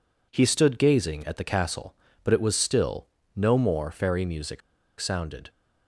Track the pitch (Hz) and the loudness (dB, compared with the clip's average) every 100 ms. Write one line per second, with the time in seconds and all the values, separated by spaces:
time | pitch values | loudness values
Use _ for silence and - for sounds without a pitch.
0 | _ _ _ - 123 - 151 120 143 139 | _ _ _ 2 2 4 2 4 2 2
1 | 82 76 76 - - 98 87 - - _ | 0 -8 -10 -8 -2 -2 -2 -6 -12 _
2 | _ _ - 107 110 - - 123 73 50 | _ _ 2 2 2 -2 0 0 0 -4
3 | _ _ _ - 107 127 117 78 76 - | _ _ _ -2 2 4 2 0 -4 -4
4 | 95 90 90 80 76 - _ _ _ - | -2 -2 -2 -6 -8 -12 _ _ _ -10
5 | - 92 80 69 - _ _ _ | -6 -4 -6 -12 -18 _ _ _